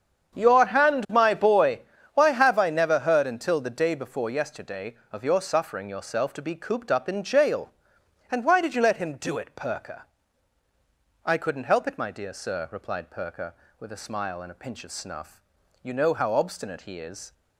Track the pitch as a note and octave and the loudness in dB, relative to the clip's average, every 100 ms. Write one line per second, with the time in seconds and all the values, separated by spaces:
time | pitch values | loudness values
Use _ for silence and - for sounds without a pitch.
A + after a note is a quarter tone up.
0 | _ _ _ - A3+ B3 A#3+ B3 D4 C#4+ | _ _ _ 4 6 8 6 6 4 2
1 | G#3 A3+ A3 G3+ G#3 G3+ D3 A2+ _ _ | 0 4 4 4 4 6 4 0 _ _
2 | _ - D4+ B3 C4+ G#3+ F#3 D#3 D#3+ D3+ | _ 4 4 6 4 4 2 2 2 2
3 | C#3+ D#3+ C3+ A#2 - D#3+ B2+ A#2 E3 D3+ | 4 2 2 -4 -2 -2 -2 -2 0 0
4 | B2 C#3+ A2+ C3+ D3 - - G2 G#2 _ | -6 -6 -4 -4 -6 -8 -12 -10 -10 _
5 | _ - B2+ F#3 F#3 D#3 E3 G2 G2+ G2 | _ -8 0 0 2 -2 -2 -10 -8 -10
6 | - A2+ C#3 - D3 E3+ - A#3+ A#3+ C3 | -4 -2 -2 -4 -10 -10 -6 -6 0 -2
7 | - G3 F#3+ C4+ C#4+ B2 D#2+ _ _ _ | 0 -8 0 2 2 0 -6 _ _ _
8 | _ _ _ B3 B3 F4+ E4 A#3+ A#3 F#3 | _ _ _ -2 2 2 2 2 2 2
9 | E3+ C3+ - C3+ - - C3 G#2 - - | -6 -6 -6 -6 -8 -10 -8 -6 -10 -18
10 | - _ _ _ _ _ _ _ _ _ | -18 _ _ _ _ _ _ _ _ _
11 | _ _ - E3 D#3+ D#3 D#3+ A3 B3 C#4 | _ _ -2 -2 -2 -6 2 2 2 -6
12 | A2 F#2 G2 - - F#2 D#2+ G2+ - F#2 | -8 -6 -10 -8 -6 -6 -6 -10 -8 -8
13 | E2 - E2+ - E2+ _ _ _ A2 G#2 | -8 -10 -10 -8 -12 _ _ _ -16 -14
14 | - G#2+ G2 F2 F2+ F2 C3 G#2+ E2 - | -10 -6 -6 -8 -12 -14 -14 -14 -14 -14
15 | G2 D2+ D2+ _ _ _ _ _ B2+ B2+ | -12 -12 -14 _ _ _ _ _ -10 -2
16 | D#3 D3+ A#2+ A#2+ F3+ - G#2+ E2+ - F2 | -2 0 0 0 0 -6 -10 -10 -12 -12
17 | E2 G2 - _ _ | -12 -14 -18 _ _